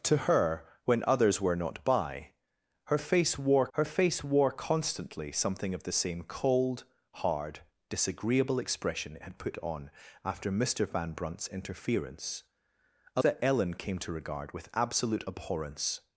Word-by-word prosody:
To 150 - +5
her, 80 - +3 0.2
when 120 -2 +4
others 110 -8 +5
were 90 -3 +2
not 85 -1 -5
by, - - 0 0.5
her 150 - +3
face 165 +3 +3
wore 135 -2 +5
her 155 - +2
face 165 +2 +2
wore 140 -2 +4
constantly 140 - -2
something 95 +4 0
of 90 - -6
the 90 - -5
same 85 -2 +1
cold, 130 +1 +1 0.3
hard, 75 +1 -2 0.3
disagreeable 130 +3 +1
expression - - -2
it - - -19
had - - -14
put - - -6
on 75 -4 -7 0.3
after 100 - -3
Mister 105 +1 +2
Van 85 -4 -4
Brunt's 85 +4 -5
interference 95 -1 -4 0.7
a - - +3
that - - +4
Ellen 125 -10 +3
came 95 +1 -5
to - - -5
regard 75 -3 -7
with - - -10
absolute 120 -2 +1
abhorrence. 75 -2 -3
105 Hz, 150 wpm, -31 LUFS, 85-135 Hz, 0.7 s, To